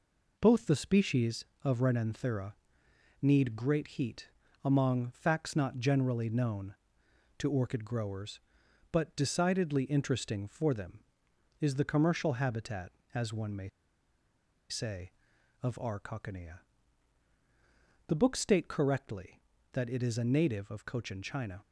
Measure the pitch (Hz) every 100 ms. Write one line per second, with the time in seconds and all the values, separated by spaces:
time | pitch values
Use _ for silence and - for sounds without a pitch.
0 | _ _ _ _ 214 233 - 147 - 196
1 | 196 131 117 117 - _ 135 120 127 120
2 | 110 107 131 107 98 - _ _ _ _
3 | _ _ 139 143 127 110 123 151 - -
4 | 120 - - _ _ _ 139 139 131 127
5 | 123 - 170 160 - 160 131 127 123 139
6 | 127 117 113 113 120 104 98 - _ _
7 | _ _ _ _ 143 139 123 120 107 117
8 | 104 98 104 - _ _ _ _ _ 165
9 | 156 - 143 - 180 190 165 143 131 143
10 | - 123 - 107 98 - 156 113 90 -
11 | _ _ _ _ _ _ 151 135 139 151
12 | 165 165 170 120 135 113 - 101 90 _
13 | _ 123 113 110 107 98 95 _ _ _
14 | _ _ _ _ _ _ _ - 117 95
15 | 90 _ _ _ _ _ 127 - 123 101
16 | - 110 - 95 82 90 _ _ _ _
17 | _ _ _ _ _ _ _ _ _ _
18 | - 156 254 - - 190 - - 139 139
19 | - 98 90 - _ _ _ - 120 127
20 | 123 117 120 139 165 104 98 107 - 123
21 | - 98 - 143 113 92 -